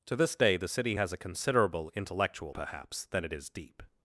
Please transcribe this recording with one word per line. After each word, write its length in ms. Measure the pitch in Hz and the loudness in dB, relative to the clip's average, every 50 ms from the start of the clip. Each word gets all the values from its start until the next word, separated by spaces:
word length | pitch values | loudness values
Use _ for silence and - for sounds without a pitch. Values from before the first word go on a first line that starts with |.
| _ | _
To 80 | - 131 | -4 2
this 200 | 123 165 - - | 2 2 2 4
day 220 | - 127 107 92 | 4 6 6 6
the 100 | 87 92 | 4 0
city 300 | - - - 120 120 107 | -2 -2 -2 0 0 0
has 160 | 101 101 87 | 0 0 -2
a 60 | 90 | -2
considerable 720 | - - 92 85 - - 143 127 123 107 92 80 82 80 78 _ | -8 -8 -10 -8 -2 -2 4 6 6 6 6 2 -2 -4 -4 _
intellectual 600 | 104 101 - 90 95 98 92 - - 82 76 | -6 -6 -4 0 0 0 0 0 -8 -12 -10
perhaps 560 | 69 - 73 - - 73 - _ - - - | -8 -8 -8 -8 -8 -12 -12 _ -10 -12 -10
than 180 | _ - 92 85 | _ -4 -4 -4
it 100 | 80 78 | -4 -8
is 160 | 73 73 - | -8 -10 -12
deep. 340 | _ - 78 82 _ - - _ _ _ | _ -14 -14 -14 _ -20 -20 _ _ _